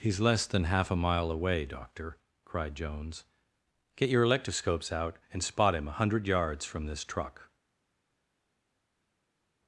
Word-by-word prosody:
"He's 105 Hz, -4 st, 0 dB
less 115 Hz, -2 st, +4 dB
than 100 Hz, -3 st, +1 dB
half 95 Hz, +2 st, +2 dB
a 95 Hz, -, +1 dB
mile 85 Hz, -1 st, +2 dB
away, 85 Hz, 0 st, 0 dB
Doctor!" 70 Hz, -, -11 dB, 0.3 s
cried 80 Hz, -4 st, -5 dB
Jones. 75 Hz, +1 st, -8 dB, 0.7 s
"Get 135 Hz, -, +2 dB
your 120 Hz, -2 st, +6 dB
electroscopes 120 Hz, -, +1 dB
out 80 Hz, 0 st, -3 dB, 0.2 s
and 90 Hz, -2 st, -2 dB
spot 100 Hz, -2 st, +4 dB
him 75 Hz, -2 st, -5 dB
a 80 Hz, -, -9 dB
hundred 110 Hz, -1 st, +2 dB
yards 85 Hz, -6 st, +1 dB
from 80 Hz, -3 st, -6 dB
this 75 Hz, 0 st, -6 dB
truck." -, -, -7 dB
85 Hz, 145 wpm, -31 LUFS, 80-105 Hz, 0.7 s, your